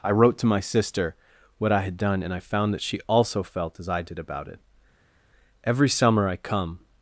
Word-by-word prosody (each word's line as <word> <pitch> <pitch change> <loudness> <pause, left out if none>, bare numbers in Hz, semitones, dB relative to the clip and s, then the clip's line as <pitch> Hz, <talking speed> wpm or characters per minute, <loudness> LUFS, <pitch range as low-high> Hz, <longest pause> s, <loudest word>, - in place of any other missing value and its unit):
"I - - 0
wrote 115 +4 +6
to - - -1
my 105 -3 +4
sister 95 - -1 0.4
what 110 0 +1
I 100 -1 +4
had 95 -2 -6
done, 100 -2 0
and 90 0 -5
I 90 - -5
found 105 +2 -1
that - - -6
she - - -3
also 115 -3 +3
felt 85 -2 -7
as 90 +1 -10
I 85 -1 -1
did 85 0 -12
about 80 - -9
it. - - -16 1.0
Every 130 +4 +3
summer 110 -6 +4
I 90 -2 -3
come 90 -4 -5
100 Hz, 215 wpm, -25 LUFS, 90-110 Hz, 1.0 s, wrote